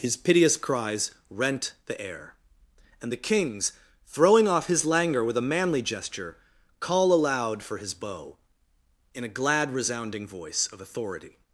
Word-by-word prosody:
His 120 -1 0
piteous 170 +2 +5
cries 110 -7 -2 0.2
rent 130 +6 -2
the - - -8
air, - - -12 0.7
and 120 +1 -5
the 125 - -4
kings, 155 - 0 0.3
throwing 205 - +6
off 170 -3 +1
his 165 -3 +3
languor 160 -7 +2
with 120 +1 -2
a 120 - +1
manly 155 +1 0
gesture, 115 -5 -6 0.4
call 185 +1 +3
aloud 130 -10 +1
for 105 - -8
his 100 -2 -7
bow - - -12 0.8
in 125 -2 -8
a - - -7
glad 145 +4 0
resounding 115 -4 -4
voice 95 -4 -3
of - - -18
authority. - - -10
130 Hz, 150 wpm, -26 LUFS, 115-165 Hz, 0.8 s, throwing